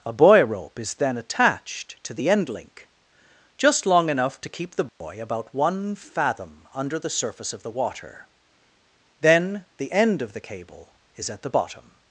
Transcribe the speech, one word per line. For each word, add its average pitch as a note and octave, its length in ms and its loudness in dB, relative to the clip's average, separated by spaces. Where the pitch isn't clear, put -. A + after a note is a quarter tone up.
A A#2 80 -6
buoy E3+ 300 8
rope G#2+ 360 -6
is A2 160 -8
then C3 220 -2
attached - 840 -2
to - 100 -12
the B2 160 -2
end F#3+ 200 2
link, - 400 -14
just C#4+ 280 2
long F3 240 4
enough C3+ 320 -2
to - 80 -12
keep F3 260 -10
the F#3 80 0
buoy F2+ 360 -10
about A2+ 340 -6
one F#3+ 420 -2
fathom F#2+ 800 -6
under C#3 240 -4
the D#3 120 -6
surface - 440 -6
of A2 100 -14
the A#2+ 80 -8
water - 560 -8
then F3 440 4
the C#3 160 -6
end G3+ 300 2
of G#2+ 120 -8
the A2 60 -10
cable F2 560 -16
is A2+ 120 -10
at G#2+ 140 -10
the C#3 80 -8
bottom. E2+ 480 -4